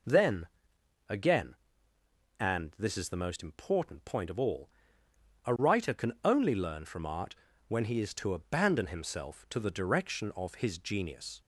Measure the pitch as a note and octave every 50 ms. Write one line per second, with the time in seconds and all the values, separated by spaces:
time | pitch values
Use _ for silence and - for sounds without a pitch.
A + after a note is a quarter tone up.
0 | _ A2+ C3+ F#3 G#3+ D3+ G2+ F2 E2 - _ _ _ _ _ _ _ _ _ _
1 | _ - G#2+ G2+ - E3+ F3 B2 D#2 - - _ _ _ _ _ _ _ _ _
2 | _ _ _ _ _ _ _ - A2 F#2+ F#2 F2 D#2+ D2+ - - G#2 G#2+ - G2+
3 | F2+ - - F2 F2+ F2 E2 - - D#2 - - - - G3 F#3 D#3+ - - D2
4 | _ - - A#2+ F2+ - F#2+ G#2+ C3+ A2+ D#2+ C2 C#2 _ _ _ _ _ _ _
5 | _ _ _ _ _ _ _ _ _ A#2+ B2 A2+ C3 D#3 G3+ A#3 A3 - A#2 -
6 | - A#2 A#2 _ - G3 B3 D4 C4 E3+ A#2+ G2 F2+ E2 D#2 D#2 D#2+ - - F2
7 | D#2+ D#2 D#2 E2+ F#2+ - - - _ _ _ _ _ _ A#2 A#2 A#2 A2 A#2+ A2+
8 | G#2+ G2 - - - G2+ F#2 E2 - _ - D#3+ G3 G#3 F3 A#2+ F#2+ D#2+ E2+ E2
9 | D#2 - - E2+ C#2+ C#2+ - - - _ - B2 G#2+ G2+ F2 - F#2 F2+ B2 F3+
10 | F#3+ - - - A2 G#2 - F#2+ F#2 E2+ - - - A2 F2 E2 - - G#2 G2+
11 | F#2 D#2+ C2+ B1+ - - - - _